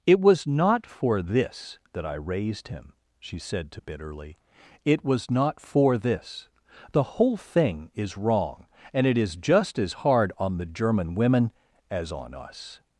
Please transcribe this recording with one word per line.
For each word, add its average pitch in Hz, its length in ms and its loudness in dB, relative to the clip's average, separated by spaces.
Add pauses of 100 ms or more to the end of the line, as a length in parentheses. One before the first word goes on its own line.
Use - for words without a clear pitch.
"It 185 120 6
was 190 280 4
not 175 400 0
for 110 340 -2
this - 560 -4 (160)
that 85 120 -8
I 76 100 -6
raised 92 540 -6
him," 71 240 -14 (260)
she - 180 -12
said 82 360 -8
to - 120 -16
bitterly. 76 520 -14 (480)
"It 147 180 2
was 131 280 -2
not 135 280 0
for 135 380 2
this! - 520 -4 (440)
The 147 100 4
whole 240 340 2
thing 92 580 0
is 104 220 -6
wrong, 101 500 -2 (260)
and 131 140 2
it 127 100 4
is 101 180 0
just 160 440 2
as 95 140 -2
hard 120 460 2
on 95 200 -2
the 87 80 -4
German 90 500 -2
women 120 360 4 (380)
as 85 220 -6
on 65 240 -10
us!" - 460 -18 (180)